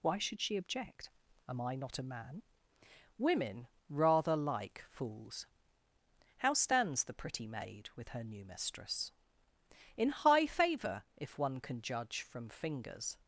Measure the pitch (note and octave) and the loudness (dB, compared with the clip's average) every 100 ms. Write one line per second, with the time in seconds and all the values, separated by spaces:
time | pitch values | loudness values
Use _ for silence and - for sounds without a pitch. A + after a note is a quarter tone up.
0 | D#3+ G3 - G#3+ - G3+ F3+ B3+ A3 - | 2 2 -2 -2 -2 -2 -2 -6 -6 -12
1 | - _ _ _ - B2+ B2 C3 C3+ - | -18 _ _ _ -8 -4 -2 -2 -4 -6
2 | C3 B2 A#2 E3+ - _ _ _ - - | -6 -8 -8 -12 -14 _ _ _ -20 -20
3 | - - C#4 D#4+ A#2 G2+ B2 _ _ D3 | -20 0 2 4 2 -4 -12 _ _ 4
4 | D#3+ D#3+ D#3+ D#3 D3 A#2 G2+ - - - | 8 8 6 2 2 -2 -4 -12 -18 -6
5 | A#2+ A2 A2 - - _ _ _ _ _ | -6 -6 -10 -12 -14 _ _ _ _ _
6 | _ _ - _ C4 C#4+ - B3+ G#3 C3 | _ _ -20 _ 2 2 4 4 4 0
7 | - - - - A2 A2 G2+ G2+ - - | -4 -6 -8 -6 -6 -6 -6 -10 -14 -12
8 | A#2 B2 A2+ G#2 F#2+ F2+ - - F#2+ - | -8 -6 -6 -8 -10 -8 -8 -8 -8 -6
9 | - _ _ _ _ _ _ - - - | -8 _ _ _ _ _ _ -20 -16 0
10 | A#3+ C#4+ D4+ D4+ D#4 - F4 D4+ - G2 | 0 6 8 8 6 4 2 4 -2 -4
11 | - - D3 - C#3+ C3 - B2 - A#2+ | -10 -10 -8 0 0 0 -6 -6 -4 -4
12 | A#2 - - B2 A2+ - D#3+ C#3+ A2+ - | -4 -8 -8 -10 -12 -6 -4 -4 -6 -8
13 | - - | -8 -8